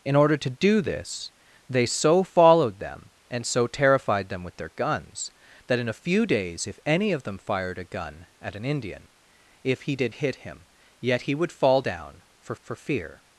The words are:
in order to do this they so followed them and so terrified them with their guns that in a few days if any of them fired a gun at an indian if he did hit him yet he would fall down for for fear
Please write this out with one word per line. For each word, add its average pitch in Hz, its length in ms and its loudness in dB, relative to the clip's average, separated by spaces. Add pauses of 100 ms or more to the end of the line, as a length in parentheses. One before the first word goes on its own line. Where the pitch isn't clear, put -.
in 139 120 -2
order 147 220 6
to 143 120 -6
do 196 320 2
this 87 500 -8 (380)
they 123 160 2
so 160 380 2
followed 165 560 6
them 71 320 -14 (180)
and 123 160 -6
so 120 220 0
terrified 127 640 2
them 92 140 -8
with 87 140 -12
their 82 180 -10
guns - 560 -6 (360)
that 123 120 0
in 120 80 -4
a 110 140 -8
few 196 240 2
days 95 420 -2
if 98 180 -12
any 190 260 0
of 147 120 -4
them 101 140 -8
fired 92 400 -4
a 92 80 -10
gun 82 400 -10 (160)
at 101 140 -12
an 104 100 -12
indian 123 420 -6 (560)
if 131 200 -2
he 143 120 -4
did 123 200 -2
hit 135 240 -4
him 76 300 -18 (340)
yet 123 220 0
he 143 120 -2
would 160 180 -2
fall 135 280 4
down 85 440 -6 (180)
for - 200 -10
for - 140 -12
fear 87 480 -6 (160)